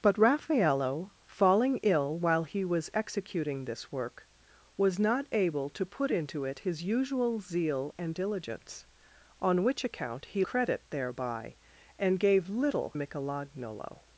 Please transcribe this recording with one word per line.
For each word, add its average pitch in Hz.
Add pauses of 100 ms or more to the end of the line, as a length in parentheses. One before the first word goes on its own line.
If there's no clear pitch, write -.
But 202
Raffaello, 185 (160)
falling 220
ill 156
while 165
he 190
was 175
executing 151
this 117
work, 127 (480)
was 190
not 226
able 151
to -
put 269
into 156
it 135
his 170
usual 240
zeal 156
and 165
diligence, 185 (520)
on 180
which 254
account 131
he 196
credit 220
thereby, 120 (420)
and 190
gave 196
little 233
Michelagnolo. 139 (140)